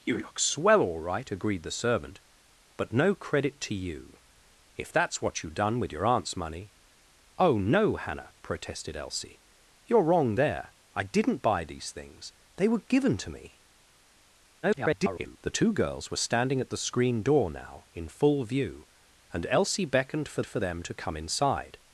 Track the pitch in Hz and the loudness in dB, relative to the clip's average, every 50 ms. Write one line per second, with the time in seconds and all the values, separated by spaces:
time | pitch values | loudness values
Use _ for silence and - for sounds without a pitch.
0 | _ 135 120 98 - - - - - - - 139 160 208 220 196 135 92 82 82 | _ -2 -2 -2 -4 -8 -2 -2 0 0 0 2 6 6 6 6 6 2 0 -4
1 | 78 87 90 107 135 - 107 90 - 107 101 87 78 90 - - - 120 120 98 | -4 -2 -4 -4 -4 -6 -6 -2 0 0 0 0 -4 -6 -6 -2 0 2 2 0
2 | 71 65 - - _ _ _ _ _ _ _ _ _ _ _ - 95 - 110 123 | -2 -6 -16 -18 _ _ _ _ _ _ _ _ _ _ _ -6 -4 0 2 4
3 | 160 196 196 - - - - 143 135 139 - - - - 107 98 92 90 78 67 | 4 4 2 0 -2 0 0 0 0 0 -4 -6 -6 -6 -4 -4 -4 -6 -8 -8
4 | 64 - - - _ _ _ - _ _ _ _ _ _ _ - - - - 156 | -12 -18 -20 -20 _ _ _ -20 _ _ _ _ _ _ _ -12 -12 -2 0 0
5 | 175 160 - - 120 101 - - - 82 78 101 104 104 117 123 101 76 76 76 | 0 0 -2 -4 -4 -4 -4 -4 -10 -8 -2 0 0 0 0 0 -2 -4 -4 -2
6 | 92 113 127 110 80 - - 95 85 78 80 87 92 - _ _ - _ _ _ | 2 2 2 2 0 -4 -8 -6 -8 -8 -8 -12 -14 -16 _ _ -20 _ _ _
7 | _ _ _ _ _ _ _ - 185 175 127 104 92 101 147 202 220 170 98 - | _ _ _ _ _ _ _ 2 2 4 4 2 2 2 2 4 2 2 0 -2
8 | - - 80 69 65 - - _ - - 87 82 - - - - - - - 76 | -4 -8 -8 -8 -10 -16 -20 _ -8 -8 -6 -6 -6 -10 -12 -10 -10 -10 -10 -10
9 | 69 67 - - - - - - _ _ _ _ _ _ _ _ _ - 233 226 | -10 -8 -8 -10 -10 -10 -18 -20 _ _ _ _ _ _ _ _ _ 4 4 6
10 | 180 151 180 175 143 117 104 117 143 139 92 69 - - - _ _ _ _ - | 6 6 6 4 4 4 4 2 2 2 0 -4 -8 -12 -18 _ _ _ _ -6
11 | 101 - - 196 220 269 208 - - 117 101 87 82 71 71 69 - - - - | -6 0 0 2 2 2 0 2 2 2 2 2 -2 -6 -10 -12 -12 -12 -12 -12
12 | 71 71 76 - - - - _ - _ _ - 185 226 233 202 - _ 247 269 | -16 -16 -18 -18 -18 -20 -20 _ -20 _ _ 0 2 2 2 0 0 _ 2 4
13 | 269 247 127 95 - 87 73 60 - - - _ _ _ _ _ _ _ _ _ | 4 4 2 0 -2 -8 -10 -12 -14 -18 -20 _ _ _ _ _ _ _ _ _
14 | _ _ _ _ _ _ _ _ _ _ _ _ - 185 220 - 131 139 151 - | _ _ _ _ _ _ _ _ _ _ _ _ 0 0 0 2 2 0 2 2
15 | - 175 180 - - - - _ - - - - - 226 214 - 92 71 67 67 | 0 -2 0 -4 -8 -10 -12 _ -6 -4 0 2 2 2 4 2 0 0 0 -6
16 | - - - - - - 120 117 123 131 139 131 117 - 107 - - - - 123 | -6 -6 -4 -4 -2 0 0 0 2 2 0 -2 -2 -4 -4 -6 -6 -2 0 2
17 | 123 127 120 113 98 131 151 143 107 85 71 67 64 - 71 - - _ _ 87 | 2 2 2 0 2 4 4 4 4 2 -4 -8 -12 -14 -16 -18 -20 _ _ -10
18 | 85 78 - - 151 147 147 139 123 107 123 139 131 87 67 67 - _ _ _ | -10 -10 -2 2 4 4 4 2 -2 -2 -2 -2 -2 -4 -6 -12 -18 _ _ _
19 | _ _ _ _ _ _ - 87 85 - - 151 202 - - - 190 139 131 127 | _ _ _ _ _ _ -6 -4 0 2 2 2 2 2 0 -2 0 2 2 0
20 | 135 - - 156 143 - - - 120 - - 135 101 90 85 85 85 - 113 - | 2 0 -4 -4 -4 -2 -2 -4 -4 -2 -2 -2 -2 -2 -2 -4 -8 -8 -10 -6
21 | - 95 80 78 80 87 - - 143 139 113 73 - - - - _ _ | -6 -6 -4 -4 -6 -6 -2 0 2 2 0 -2 -4 -10 -18 -20 _ _